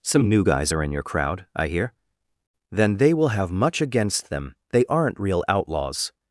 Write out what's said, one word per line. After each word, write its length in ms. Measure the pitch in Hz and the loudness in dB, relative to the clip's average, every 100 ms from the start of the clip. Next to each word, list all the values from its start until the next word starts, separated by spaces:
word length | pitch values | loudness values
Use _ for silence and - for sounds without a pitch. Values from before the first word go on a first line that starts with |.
Some 260 | - 151 110 | 2 2 4
new 160 | 107 | 4
guys 320 | 87 69 76 | 4 2 0
are 120 | 80 | -2
in 80 | 76 | -2
your 120 | 73 | -4
crowd, 440 | - 82 71 92 - | -4 -4 -2 -6 -8
I 140 | - 80 | -6 -4
hear? 240 | 82 123 _ _ _ _ _ _ _ _ | -4 -6 _ _ _ _ _ _ _ _
Then 260 | 92 107 101 | 0 0 4
they 160 | 139 | 2
will 160 | 165 151 | 4 0
have 220 | 107 92 | 0 -2
much 300 | 92 143 - | 0 0 0
against 480 | 147 120 104 - - | -2 0 0 -4 -6
them 260 | 71 67 _ _ | -8 -8 _ _
they 140 | - - | 0 2
aren't 300 | 156 147 - | 2 0 -2
real 240 | 101 87 - | -2 0 0
outlaws. 640 | 98 85 78 67 - - _ _ | 0 0 -4 -4 -6 -10 _ _